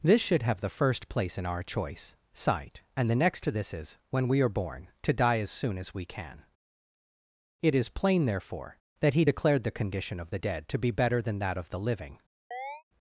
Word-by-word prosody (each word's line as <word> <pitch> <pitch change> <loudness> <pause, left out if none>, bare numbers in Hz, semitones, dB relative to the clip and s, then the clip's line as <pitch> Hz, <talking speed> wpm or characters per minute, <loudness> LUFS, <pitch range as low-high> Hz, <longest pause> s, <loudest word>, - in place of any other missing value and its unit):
This 205 +9 +8
should 170 -7 +4
have 115 -5 0
the 100 - -2
first 130 0 +1
place 90 -2 -2
in 95 - -4
our 90 0 -3
choice; - - -4 0.2
sight - - -1 0.2
and 125 -3 +2
the 115 - +3
next 165 +7 +4
to - - +1
this 105 -2 -3
is, - - -8
when 130 -1 +1
we 135 +2 +4
are 125 - +5
born, 95 -6 -6
to - - +3
die 120 -2 +4
as 105 -3 -2
soon 115 -8 0
as 95 0 -8
we 95 -3 -7
can.' - - -12 1.2
It 160 -4 +4
is 125 -3 +3
plain 190 -5 +3
therefore, 100 -7 -5 0.2
that 150 -1 +4
he 165 +1 +5
declared 145 -3 +4
the - - -1
condition 95 -5 -4
of 85 - -12
the - - -3
dead 75 -1 -4
to - - 0
be 125 - +1
better 120 0 +2
than 110 -3 -3
that 95 -2 -2
of 90 -2 -7
the 90 - -6
living." 100 - -4
115 Hz, 215 wpm, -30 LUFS, 95-135 Hz, 1.2 s, This